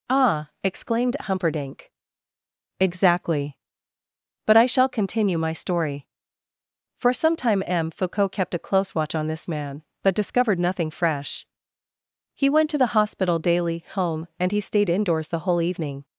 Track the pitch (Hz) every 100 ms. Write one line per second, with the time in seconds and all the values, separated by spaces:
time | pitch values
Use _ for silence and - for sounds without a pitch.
0 | - 269 247 156 151 _ 190 - - 233
1 | 247 - - 185 165 147 135 - - _
2 | _ _ _ _ _ _ _ _ 185 -
3 | 185 175 - 151 143 - _ _ _ _
4 | _ _ _ _ - 220 247 - 262 -
5 | 196 226 208 170 160 160 - 175 156 143
6 | - _ _ _ _ _ _ _ _ _
7 | 247 254 320 330 240 202 - 180 160 -
8 | 185 - 196 - 185 - - 190 196 165
9 | 156 160 156 156 - 151 143 147 _ _
10 | 190 190 208 247 247 175 175 185 156 -
11 | 165 147 143 - - _ _ _ _ _
12 | _ _ _ _ 277 302 311 294 240 220
13 | 214 - 175 170 170 175 170 165 - -
14 | 175 160 165 _ 185 208 - 208 185 180
15 | 202 160 160 165 190 175 170 180 151 139
16 | -